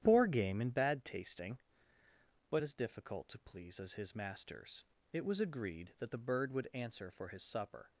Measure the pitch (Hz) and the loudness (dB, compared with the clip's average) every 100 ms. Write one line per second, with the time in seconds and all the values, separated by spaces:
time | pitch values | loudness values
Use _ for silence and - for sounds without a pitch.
0 | - 233 233 123 95 98 123 123 139 147 | 10 10 8 4 4 2 0 2 2 2
1 | - 95 95 - 90 123 _ _ _ _ | -2 -8 -6 -6 -6 -8 _ _ _ _
2 | - - _ _ _ 156 147 - 117 - | -20 -20 _ _ _ 0 0 -2 -2 -2
3 | - 98 - - - 92 87 87 95 - | -6 -8 -6 -14 -12 -12 -10 -8 -8 -6
4 | 98 107 101 95 - 52 - - - _ | -6 -4 -6 -6 -8 -12 -8 -10 -10 _
5 | _ 165 196 196 208 139 101 82 87 - | _ -4 -2 0 0 0 -4 -4 -10 -8
6 | 117 117 120 127 135 131 127 127 117 - | -6 -4 0 0 2 0 -2 -6 -6 -6
7 | 92 - 95 95 - 113 101 58 - _ | -10 -8 -8 -6 -4 -4 -4 -8 -16 _